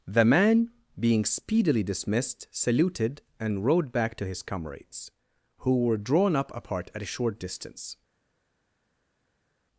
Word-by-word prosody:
The 115 +4 +5
man 225 - +5 0.3
being 115 -2 +3
speedily 165 - +2
dismissed, 105 +6 -3
saluted, 130 -1 0 0.2
and 105 -2 -3
rode 155 -1 +3
back 115 -1 -1
to 100 - -6
his 95 -1 -7
comrades, 80 -7 -9 0.5
who 130 -1 +2
were 115 -2 +2
drawn 155 - +2
up 135 0 -1
apart 95 -6 -7
at 105 - -8
a - - -7
short 115 +2 -3
distance. 90 0 -9
115 Hz, 130 wpm, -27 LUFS, 105-145 Hz, 0.5 s, The